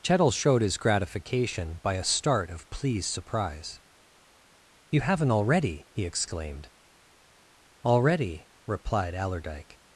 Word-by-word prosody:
Chettle 175 Hz, -3 st, +5 dB
showed 135 Hz, -5 st, +4 dB
his 95 Hz, -4 st, +1 dB
gratification 100 Hz, -4 st, -1 dB
by 100 Hz, -, +1 dB
a 95 Hz, -1 st, -4 dB
start -, -, +2 dB
of 85 Hz, -1 st, -14 dB
pleased 115 Hz, -10 st, -2 dB
surprise. 90 Hz, -4 st, -5 dB, 1.1 s
"You 150 Hz, -, +3 dB
haven't 160 Hz, -6 st, +2 dB
already!" 105 Hz, -, +2 dB
he -, -, -4 dB
exclaimed. 75 Hz, -4 st, -5 dB, 1.2 s
"Already!" 120 Hz, -, +3 dB, 0.2 s
replied 95 Hz, -6 st, -3 dB
Allerdyke. 90 Hz, -5 st, -7 dB
100 Hz, 110 wpm, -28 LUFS, 85-125 Hz, 1.2 s, Chettle